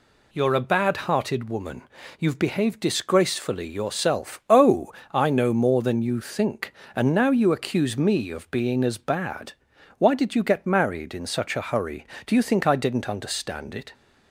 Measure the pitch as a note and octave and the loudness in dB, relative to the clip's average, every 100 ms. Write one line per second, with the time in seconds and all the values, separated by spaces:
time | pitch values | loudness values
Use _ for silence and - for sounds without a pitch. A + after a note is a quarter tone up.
0 | _ _ _ D3 C3+ C3 B2+ F3+ G3 - | _ _ _ -2 2 2 2 2 2 0
1 | - D3+ - C3 A2 A2 F2+ C#2 - - | 0 0 0 -6 -4 -6 -6 -12 -16 -20
2 | - - D#3+ C3 D3+ F#3 A3 - D#3+ - | -20 -4 -2 0 -2 0 -2 0 -4 -4
3 | - F#3 F3 - - F#2+ E2 F2+ G#2+ - | 2 2 4 -2 -6 -6 -6 -6 -6 -2
4 | E3+ A#2 - - - A#3 C#4+ F#2 - - | 0 0 -4 -18 4 6 8 4 -4 -16
5 | - C3+ D3 C3 B2 A#2 A#2+ B2+ A#2+ A#2 | -6 0 2 2 2 2 4 2 2 0
6 | A#2 A#2+ - - G#3 - - - - - | -2 -4 -6 -2 -2 -2 -14 -14 -10 0
7 | B2+ F3 C4 B3+ G3+ D#3 - F#3 C3+ A2+ | 2 2 2 4 2 2 -2 0 0 0
8 | F3 F#3+ F#2 E2 - B2 A#2+ B2+ B2+ A2+ | 2 0 -2 -10 -6 -2 0 0 0 -2
9 | - D#3 D#3+ D2+ - - _ _ - _ | -4 -4 -4 -10 -14 -20 _ _ -20 _
10 | G#3 C4+ B3 A#3+ G3 G3 F3+ F#3+ C3+ F2 | 2 2 0 0 0 0 2 2 2 -2
11 | D#2 - E2+ - - A2+ - A#2 E2 D2 | -8 -8 -6 -6 -4 -6 -2 -2 -2 -10
12 | - - - A#3+ - G#3 D#3+ C3+ B2+ A#2+ | -14 -18 0 0 2 2 2 2 0 -2
13 | G#2 G2+ - - - D#2 C#2+ - - - | -4 -8 -6 -8 -8 -10 -10 -12 -14 -20
14 | _ _ _ | _ _ _